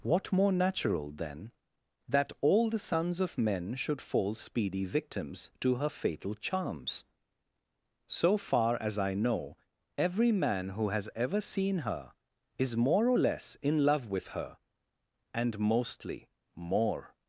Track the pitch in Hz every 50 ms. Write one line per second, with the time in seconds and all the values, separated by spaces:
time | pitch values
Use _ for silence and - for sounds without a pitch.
0 | - 113 151 190 - - - 185 196 202 190 180 180 190 190 - - 110 92 80
1 | 73 73 76 76 82 76 73 76 98 120 _ _ _ _ _ _ _ _ _ _
2 | _ - 120 139 143 - - _ - 147 180 220 233 220 220 214 - - 170 160
3 | 170 175 175 165 185 175 - - 113 107 101 90 87 98 123 131 - - 147 135
4 | - - - 117 95 98 113 - - - _ 123 104 98 87 95 95 90 104 151
5 | - _ - 104 82 71 85 - - - _ _ - 127 127 123 143 151 - -
6 | - 95 80 - - 98 107 - - - - 190 180 139 85 71 64 - - -
7 | - _ _ _ _ _ _ _ _ _ _ _ _ _ _ _ _ _ _ _
8 | _ _ - - - 175 208 202 - - - 120 113 117 120 - - 107 101 104
9 | 98 98 95 98 110 123 113 90 73 71 80 _ _ _ _ _ _ _ _ -
10 | 156 180 175 196 240 240 220 190 156 123 101 92 92 98 98 110 110 101 101 107
11 | 98 107 - 110 120 135 175 208 202 - - 196 190 196 196 175 127 117 85 73
12 | 65 65 - _ _ _ _ _ _ _ _ - 131 123 120 113 120 131 160 202
13 | 226 247 254 208 139 117 80 - - - - - - 143 156 151 139 143 147 147
14 | 123 107 98 92 - - - 90 73 64 67 _ _ _ _ _ _ _ _ _
15 | _ _ _ _ _ _ - 117 120 120 104 101 107 107 113 120 123 - - -
16 | - 92 78 - - _ _ _ _ _ _ 85 85 85 92 107 113 107 85 71
17 | - - _ _ _